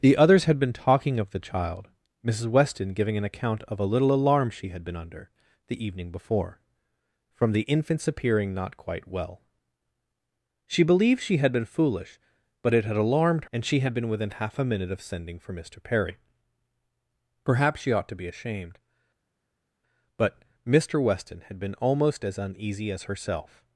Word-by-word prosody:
The 135 Hz, 0 st, +8 dB
others 165 Hz, +4 st, +9 dB
had 160 Hz, -2 st, +4 dB
been 135 Hz, -3 st, +1 dB
talking 130 Hz, 0 st, +3 dB
of 100 Hz, -2 st, -3 dB
the 95 Hz, -, -6 dB
child, 90 Hz, +2 st, -6 dB, 0.3 s
Missus 115 Hz, 0 st, -2 dB
Weston 125 Hz, -6 st, +3 dB
giving 105 Hz, +1 st, -1 dB
an 105 Hz, -, -2 dB
account 110 Hz, +2 st, -4 dB
of 105 Hz, -, -8 dB
a 100 Hz, -, 0 dB
little 125 Hz, +7 st, +3 dB
alarm 140 Hz, -1 st, +4 dB
she 95 Hz, -2 st, -10 dB
had 90 Hz, -1 st, -12 dB
been 90 Hz, +1 st, -9 dB
under, 85 Hz, 0 st, -13 dB, 0.4 s
the -, -, -6 dB
evening 90 Hz, -4 st, -8 dB
before, 95 Hz, +1 st, -4 dB, 0.7 s
from 120 Hz, -2 st, +1 dB
the 105 Hz, 0 st, +2 dB
infant's 155 Hz, +5 st, -1 dB
appearing 110 Hz, -9 st, 0 dB
not 95 Hz, 0 st, -7 dB
quite -, -, -9 dB
well. -, -, -8 dB, 1.2 s
She -, -, +2 dB
believed 210 Hz, +9 st, +5 dB
she 185 Hz, -, +1 dB
had 135 Hz, -3 st, +3 dB
been 120 Hz, -2 st, 0 dB
foolish, 150 Hz, +4 st, -1 dB, 0.5 s
but 120 Hz, -1 st, +2 dB
it 115 Hz, -1 st, +5 dB
had 105 Hz, 0 st, -3 dB
alarmed 150 Hz, +8 st, +3 dB
and 115 Hz, -1 st, -3 dB
she 145 Hz, +2 st, +2 dB
had 130 Hz, -2 st, -1 dB
been 120 Hz, -2 st, -3 dB
within 110 Hz, -1 st, -3 dB
half 110 Hz, +6 st, -7 dB
a 135 Hz, -, +1 dB
minute 95 Hz, -6 st, -3 dB
of 95 Hz, +1 st, -7 dB
sending 85 Hz, -3 st, -10 dB
for 95 Hz, -, -13 dB
Mister 85 Hz, -2 st, -14 dB
Perry. -, -, -2 dB, 1.3 s
Perhaps 145 Hz, +4 st, +3 dB
she 125 Hz, -, 0 dB
ought -, -, -1 dB
to -, -, -9 dB
be 90 Hz, 0 st, -10 dB
ashamed, 95 Hz, -1 st, -9 dB, 1.4 s
but -, -, -1 dB, 0.2 s
Mister 150 Hz, +3 st, +3 dB
Weston 95 Hz, -7 st, -1 dB
had 100 Hz, -3 st, -15 dB
been 100 Hz, 0 st, -7 dB
almost 140 Hz, +1 st, +1 dB
as 100 Hz, 0 st, -5 dB
uneasy 100 Hz, +2 st, -6 dB
as 95 Hz, -1 st, -7 dB
herself. 100 Hz, -1 st, -7 dB
110 Hz, 175 wpm, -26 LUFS, 95-140 Hz, 1.4 s, others